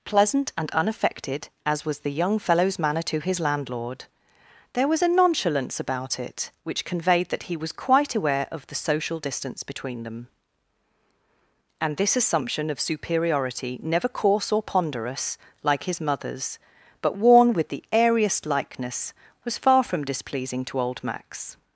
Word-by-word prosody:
Pleasant 210 +7 +3
and 160 -2 -3
unaffected 160 -6 -1 0.2
as 150 0 0
was 150 -2 -3
the 145 -1 -4
young 180 +9 +1
fellow's 180 0 +2
manner 155 0 +1
to 155 -1 -1
his 185 +3 -2
landlord, 130 -5 -3 0.7
there 255 +3 +2
was 320 +2 +2
a 350 - +5
nonchalance 330 - +3
about 130 -1 -3
it - - -6
which - - -3
conveyed 180 0 +2
that - - -3
he 175 - -5
was 160 +1 -5
quite 270 - +3
aware 140 -9 +1
of 155 -4 -9
the - - -11
social 160 +2 -1
distance 140 -3 -5
between 130 -4 -8
them. 115 +1 -10 1.5
And 155 -2 -1
this 200 +4 +3
assumption 155 - +1
of 150 - -4
superiority 145 -6 -1
never 170 +8 +1
coarse 205 -4 +1
or 215 +1 +2
ponderous, 140 - -2 0.3
like 145 -2 +2
his 180 -1 -3
mother's, 145 -3 -3 0.4
but - - 0
worn 240 +2 +9
with 160 -6 -1
the 140 - -7
airiest 225 -4 +4
likeness 130 -4 -3 0.3
was 240 -1 -3
far 260 -1 +6
from 175 - -3
displeasing 130 -1 -4
to 135 -1 -4
old 125 0 -3
Max. - - -7
160 Hz, 155 wpm, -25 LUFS, 140-200 Hz, 1.5 s, worn